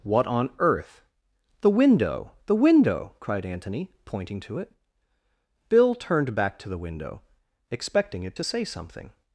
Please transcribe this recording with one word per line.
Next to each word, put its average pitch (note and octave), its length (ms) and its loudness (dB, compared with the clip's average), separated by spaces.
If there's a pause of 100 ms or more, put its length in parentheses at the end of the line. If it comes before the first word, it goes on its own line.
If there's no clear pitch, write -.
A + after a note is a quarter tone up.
"What A2 220 2
on B2 320 -2
earth," C#3+ 460 -2 (580)
"The G#3 80 4
window, F#3+ 640 2 (160)
the G#3 80 2
window!" A#3 640 4
cried G2 260 -4
Antony, G2 460 -8 (120)
pointing G2 380 -8
to A2 180 -10
it. G3 140 -12 (960)
Bill A#3+ 260 6
turned D3 400 0
back G2+ 260 -2
to G2+ 100 -14
the F#2 80 -6
window, D#2+ 420 -10 (500)
expecting - 540 -4
it - 140 -10
to E3+ 100 -8
say A#3 220 -6
something. - 480 -14 (200)